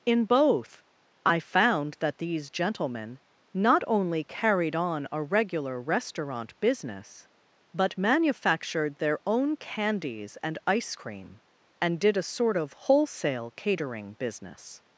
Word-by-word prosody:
In 235 -1 +4
both 255 +7 +3 0.4
I 170 - +5
found 165 -4 +3
that 155 -2 -1
these 165 -4 -5
gentlemen 130 - -4 0.3
not 230 - +5
only 180 -8 +1
carried 175 -2 +1
on 165 -4 -2
a 155 - -3
regular 155 - -1
restaurant 145 - -4
business, 140 - -3 0.5
but 190 0 0
manufactured 185 - +2
their 150 -1 0
own 255 +9 +1
candies 170 - -4
and 160 -1 -4
ice 210 +5 +1
cream, 100 -3 -13 0.4
and 170 -1 +1
did 210 +2 +4
a 190 - +1
sort 225 +2 0
of 150 -5 -3
wholesale 150 - +1
catering 130 - -3
business. 115 -1 -10
165 Hz, 125 wpm, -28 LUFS, 140-215 Hz, 0.5 s, I